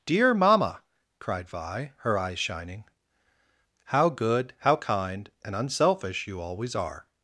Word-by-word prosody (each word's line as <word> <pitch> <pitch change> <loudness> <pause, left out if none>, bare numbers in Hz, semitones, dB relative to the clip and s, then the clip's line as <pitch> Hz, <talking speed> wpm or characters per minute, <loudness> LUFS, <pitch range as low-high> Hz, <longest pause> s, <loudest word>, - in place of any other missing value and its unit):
"Dear 235 +11 +5
mamma!" 210 0 +5 0.4
cried 90 -1 -5
Vi, 90 - -8
her 110 -4 0
eyes 95 -2 -4
shining, 90 +6 -5 1.0
"how 150 +6 +4
good, 120 -2 -1
how 145 +2 +5
kind, 100 -5 -4
and 105 - -9
unselfish 135 - +1
you 95 -3 -9
always 90 +8 -7
are!" - - -5
110 Hz, 135 wpm, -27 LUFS, 95-145 Hz, 1.0 s, Dear